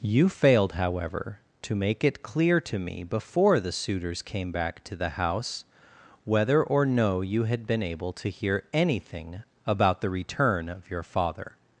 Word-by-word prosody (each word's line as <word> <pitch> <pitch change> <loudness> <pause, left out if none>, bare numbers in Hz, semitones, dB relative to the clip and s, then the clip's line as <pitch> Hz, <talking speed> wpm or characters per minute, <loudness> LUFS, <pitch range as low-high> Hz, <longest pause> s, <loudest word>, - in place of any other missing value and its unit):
You 125 - +5
failed, 125 - +5
however, 90 +4 -4 0.2
to 110 - -4
make 100 +5 -1
it 145 - +2
clear 170 +2 +3
to 105 - -5
me 90 0 -7
before 170 - +3
the 90 -4 -5
suitors 90 -2 -4
came 95 -4 -6
back 85 0 -4
to - - -10
the - - -3
house, - - -3 0.6
whether 110 +8 +4
or 140 -1 +2
no 110 -8 +2
you 105 +5 -1
had 115 0 -2
been 115 -1 0
able 85 0 -5
to 105 - -5
hear 100 0 -2
anything 95 - -1 0.2
about 100 -3 +3
the 105 - -1
return 95 0 0
of 90 0 -12
your 85 -2 -5
father." - - -3
100 Hz, 170 wpm, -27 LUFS, 90-120 Hz, 0.6 s, You